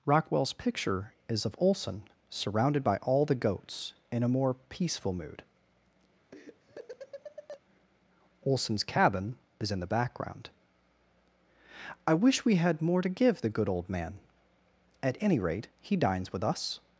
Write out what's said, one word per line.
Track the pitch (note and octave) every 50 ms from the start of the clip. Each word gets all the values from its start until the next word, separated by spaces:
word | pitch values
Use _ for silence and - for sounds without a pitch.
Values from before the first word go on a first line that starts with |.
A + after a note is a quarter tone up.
| _
Rockwell's | D3 C#3+ D#3 D#3 - D#3+ D3+ C3+ - -
picture | - - B3 A#3 - - G#2+ G2 F#2 G2 A2 _ _ _ -
is | A#2 G#2+ -
of | G#2+ - -
Olson | F3 F#3+ G3 - - - F#2 G2+ - - _ _ _
surrounded | _ - - - A#2 F#2+ G#2+ A#2 C#3+ D3 C#3+ C3+
by | G#2 G2
all | F#2 - B2+ C3 C#3 D3
the | D3 C#3+
goats | A#2+ - A2 F#2 - - - - - - - - _ _ _
in | - A#2+ A#2+
a | A#2+
more | B2+ C3 C3+ C3 B2+ - _ _
peaceful | - - F3+ D#3+ - - - G2+
mood. | F2+ F2+ D#2 - - - - _ _ _ _ _ _ _ _ _ _ _ _ _ _ _ _ _ - - - D4 - _ _ _ - - - - B4+ _ C5+ _ - C#5 _ D5 D5+ D5+ D5 - D5 C#5 _ _ _ _ _ _ _ _ _ _ _ _ _ _ _ _ -
Olson's | C#3 C3+ B2 - - A2 G2+
cabin | - - - F#3 G3 D3 G2 F#2 F#2+ A2 B2+ - _ _ _ _
is | G#2+ G2
in | G2+ F#2
the | F2
background. | F2+ G#2+ A2+ B2 B2 _ - - - - G2 - - _ _ _ _ _ _ _ _ _ _ _ _ _ _ _ _ _ _ _ _ _ _ _ - - - - - - _ _ -
I | D#3+
wish | E3 G#3+ C4+ C4 - -
we | A#3+ G#3
had | E3+ E3 F3 D#3+ D#3
more | D#3 E3+ F3+ F3+
to | F3+ F#3+
give | F#3 - B3 B3+ F#3+ -
the | - A2
good | G#2 - G#2+ G2
old | F#2 F2 F2 -
man. | F#2+ F2 E2 E2 F#2+ F#2+ - _ _ _ _ _ _ _ _ _ _ _ _ _ _ _ -
At | C3 B2 -
any | G#3 G#3 F3 A#2
rate | F#2 E2 D#2+ G#2 B2 - _ _
he | - - G3+
dines | F3+ C3+ G2+ F#2 F#2 F#2 -
with | - F#2+
us. | G2+ A2+ E3+ - - - - - _ _ _